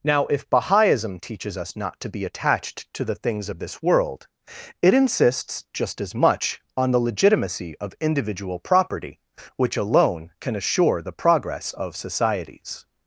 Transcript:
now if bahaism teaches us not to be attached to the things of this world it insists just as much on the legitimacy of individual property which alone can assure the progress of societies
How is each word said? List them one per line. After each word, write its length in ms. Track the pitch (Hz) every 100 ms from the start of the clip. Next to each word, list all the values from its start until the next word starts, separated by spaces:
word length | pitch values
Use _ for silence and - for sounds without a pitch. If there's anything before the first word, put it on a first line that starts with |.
now 220 | 151 147 143
if 220 | 139 -
bahaism 680 | 127 - 202 214 131 104 92
teaches 360 | - 107 107 92
us 180 | 85
not 240 | 107 98 -
to 100 | 113
be 160 | 87
attached 680 | 95 - 151 127 - - -
to 100 | -
the 120 | 110 101
things 340 | 127 107 98
of 100 | 87
this 240 | 87 -
world 460 | 165 156 80 67 - _ - - - -
it 120 | 175
insists 680 | 254 269 - 127 127 - - _
just 260 | - 113 -
as 140 | 98
much 460 | 113 156 101 - - _ -
on 160 | 131
the 80 | 123
legitimacy 760 | 120 104 202 196 101 - 85 76
of 140 | 101 -
individual 600 | 156 147 107 95 98 90
property 600 | - 185 180 87 76 - _ - - -
which 200 | 123 123
alone 540 | 104 143 139 85 82 _
can 160 | 139 107
assure 460 | - - 165 87
the 100 | 82
progress 600 | - 170 160 85 73 -
of 220 | - 92 -
societies 880 | 98 - 113 101 80 - - - _ _